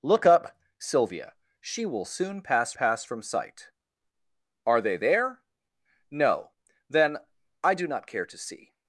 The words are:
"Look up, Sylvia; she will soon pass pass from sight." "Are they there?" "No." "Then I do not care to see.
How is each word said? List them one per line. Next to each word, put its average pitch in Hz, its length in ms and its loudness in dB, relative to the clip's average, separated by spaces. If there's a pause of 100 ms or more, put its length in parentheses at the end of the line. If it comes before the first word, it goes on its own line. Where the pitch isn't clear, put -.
"Look 185 220 2
up, - 340 6 (200)
Sylvia; 98 560 -2 (260)
she - 240 -8
will 113 200 -6
soon 190 360 -8
pass 120 320 0
pass 113 340 -2
from 113 180 -10
sight." - 480 -8 (960)
"Are 117 140 4
they 98 160 0
there?" 214 460 0 (680)
"No." 123 420 0 (360)
"Then 151 300 2 (440)
I 190 120 4
do 175 120 -4
not 135 200 -6
care 95 200 -6
to - 120 -20
see. - 360 -16 (140)